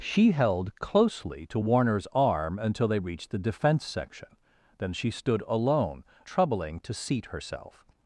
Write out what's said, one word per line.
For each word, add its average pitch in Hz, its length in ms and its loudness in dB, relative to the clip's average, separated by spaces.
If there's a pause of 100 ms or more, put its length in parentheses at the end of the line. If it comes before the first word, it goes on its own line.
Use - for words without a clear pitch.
She 220 300 4
held 101 460 0
closely 85 680 0
to - 140 -2
Warner's 110 560 2
arm 92 440 2
until 110 300 0
they 107 120 2
reached 87 320 -8
the 107 60 -4
defense 113 460 0
section; - 460 -10 (480)
then 92 160 -4
she 117 160 -2
stood 110 360 -2
alone, 113 600 0 (180)
troubling 92 560 -2
to - 120 -10
seat - 340 -4
herself. - 600 -12 (200)